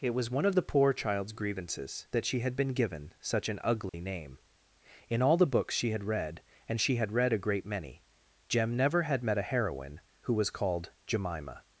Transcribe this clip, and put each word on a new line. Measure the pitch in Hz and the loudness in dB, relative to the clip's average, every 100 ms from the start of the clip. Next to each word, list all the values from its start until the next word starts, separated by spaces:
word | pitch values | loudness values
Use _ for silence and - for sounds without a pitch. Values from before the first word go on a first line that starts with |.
It | 127 | 0
was | 120 117 | 0 0
one | 127 | 2
of | 196 | 4
the | 185 | 2
poor | 170 143 139 | 2 4 4
child's | 127 110 101 101 | 4 0 0 -2
grievances | 107 104 95 87 - 67 - - | -4 -2 -2 -4 -6 -6 -10 -2
that | 120 | -2
she | - 123 | 0 0
had | 123 | -2
been | 127 135 | 0 0
given | 127 110 80 76 - | 2 0 -2 -12 -12
such | - 110 - | -2 -2 0
an | 104 | -2
ugly | 110 117 101 85 | 0 0 -2 -6
name. | 92 92 71 67 _ _ _ _ - - _ | -6 -6 -8 -16 _ _ _ _ -20 -20 _
In | 117 | 2
all | 131 170 | 4 4
the | |
books | 165 120 - | 4 4 0
she | - 120 | -2 0
had | 107 | -2
read, | 101 107 80 82 _ _ - | -2 -2 -2 -8 _ _ -6
and | 117 | -2
she | - | 0
had | 120 107 | 2 2
read | 113 123 | 2 2
a | 110 | 2
great | 104 101 98 | 2 0 -2
many, | 104 73 - _ _ _ _ _ | -6 -6 -16 _ _ _ _ _
Jem | 113 113 | 0 0
never | 120 139 170 | 2 2 2
had | 156 135 | 0 0
met | 120 104 | 2 0
a | - | 0
heroine | 127 101 67 69 76 _ _ | 0 0 -2 -8 -12 _ _
who | - | 0
was | 110 104 | 2 2
called | - 98 87 87 _ | 0 0 0 -4 _
Jemima. | - 110 92 82 71 62 _ _ | -4 -2 -2 -4 -8 -12 _ _